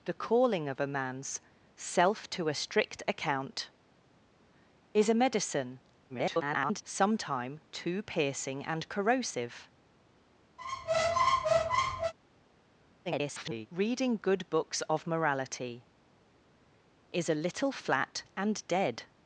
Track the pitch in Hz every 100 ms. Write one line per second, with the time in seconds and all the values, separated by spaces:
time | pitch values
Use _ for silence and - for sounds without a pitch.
0 | - - - 233 254 190 147 135 143 143
1 | 131 131 135 - - _ _ - - -
2 | 180 220 - - 151 147 - 214 - -
3 | - - 160 135 135 - - _ _ _
4 | _ _ _ _ _ _ _ _ _ 214
5 | 208 226 262 214 - 151 127 131 _ _
6 | _ 120 139 - 143 147 139 - - -
7 | 196 220 - 135 123 151 _ - 175 185
8 | 175 - 143 135 - 135 - 160 - 208
9 | 202 262 226 - 120 - - _ _ _
10 | _ _ _ _ _ - 1077 1077 640 659
11 | 659 679 1047 1047 622 659 659 1047 1077 1047
12 | 659 - _ _ _ _ _ _ _ _
13 | 180 147 143 - - 113 110 175 214 247
14 | 254 220 190 190 180 160 - - - 156
15 | - 165 156 135 135 - 123 120 _ _
16 | _ _ _ _ _ _ _ _ _ _
17 | _ 175 165 156 175 - 277 - - 135
18 | - - - - 208 202 - 175 165 113
19 | - _